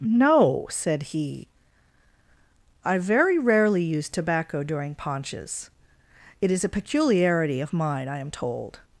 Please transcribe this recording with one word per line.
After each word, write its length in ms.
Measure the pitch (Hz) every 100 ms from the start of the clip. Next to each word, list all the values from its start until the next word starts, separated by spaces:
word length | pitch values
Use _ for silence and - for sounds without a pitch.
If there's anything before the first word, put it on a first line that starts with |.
"No," 640 | 220 233 277 311 160 135 -
said 320 | - 180 151 147
he. 380 | 160 143 135 - _ _ _ _ _ _ _ _ _ _ _ _ _
"I 140 | - 185
very 400 | 180 233 359 349
rarely 460 | 240 220 214 190
use 260 | 170 151 151
tobacco 540 | - 170 165 165 147
during 320 | 147 151 143
paunches; 760 | 147 147 139 135 107 78 - - _ _ _ _ _ - _
it 80 | 185
is 140 | 185
a 140 | 196 202
peculiarity 840 | - 294 311 190 180 170 160 131
of 100 | 147
mine, 360 | 170 156 139 131
I 100 | 143
am 140 | 139
told." 480 | - 123 120 113 - _ _